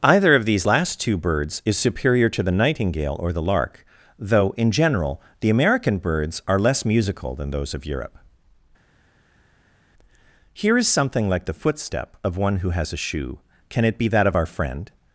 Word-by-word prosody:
Either 175 +2 +7
of 135 -6 +5
these 105 -3 +1
last 170 +12 +2
two 110 -5 -1
birds 75 -3 -3
is 105 -2 +1
superior 125 -1 +3
to - - -2
the 90 0 -1
nightingale 90 - 0
or 85 +1 -3
the 85 - -4
lark, 100 +4 -2 0.3
though, 100 -2 +2
in 115 -1 +2
general, 105 - +1 0.2
the 110 - +2
American 125 - +3
birds 80 -2 -3
are 95 +1 +3
less 125 +6 +2
musical 100 - -1
than 70 0 -8
those 70 0 -5
of - - -9
Europe. - - -8 2.4
"Here 225 +3 +2
is 245 - +3
something 135 -8 +2
like 90 -1 -2
the - - -7
footstep 155 -1 -4
of 95 -2 -3
one 100 0 0
who 90 0 -3
has 85 -3 -3
a - - -7
shoe; - - -5 0.3
can 115 - -1
it 115 -2 +1
be 115 - +1
that 105 -3 +4
of 95 -2 +2
our 85 -2 +2
friend?" 70 -1 -7
100 Hz, 180 wpm, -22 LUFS, 85-125 Hz, 2.4 s, Either